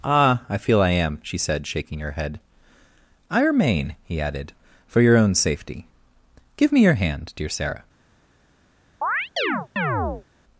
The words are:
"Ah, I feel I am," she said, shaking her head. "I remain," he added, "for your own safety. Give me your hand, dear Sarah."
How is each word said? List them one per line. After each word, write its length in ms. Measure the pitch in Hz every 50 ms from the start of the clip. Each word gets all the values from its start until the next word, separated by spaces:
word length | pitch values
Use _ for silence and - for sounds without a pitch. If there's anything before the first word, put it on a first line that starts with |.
| -
"Ah, 380 | 135 147 147 143 131 123 117 - -
I 80 | 104
feel 240 | 98 - - 113 104
I 100 | 95 90
am," 280 | 90 87 82 78 76 76
she 160 | - - -
said, 300 | 87 - - 76 76 73
shaking 320 | - - 80 73 _ 78 76
her 120 | 76 73
head. 280 | 71 80 76 73 76 - _ _ _ _ _ _ _ _ _ _ _ _ _ _ _ _ _ _
"I 140 | 170 226 277
remain," 520 | 320 302 262 185 127 95 76 67 76 78 _ _
he 160 | - 90 80
added, 340 | 76 73 73 69 69 - - _ _ _ _ _ _
"for 140 | _ - 117
your 160 | 120 120 117
own 180 | 117 110 101 90
safety. 520 | - - 85 73 - - - 64 64 - _ _ _ _ _ _ _ _ _ _ - _ _ _
Give 140 | - 285 302
me 100 | 294 269
your 140 | 220 185 151
hand, 380 | 98 95 80 71 69 80 - -
dear 140 | - 78 76
Sarah." 340 | - - 80 71 - 58 - _ _ _ _ _ _ _ _ _ _ _ _ _ _ _ _ _ _ _ _ _ _ _ 285 359 - 1077 - - _ - - - 302 - - - _ 208 - - - - - - - 113 - _ _ _ _ _ _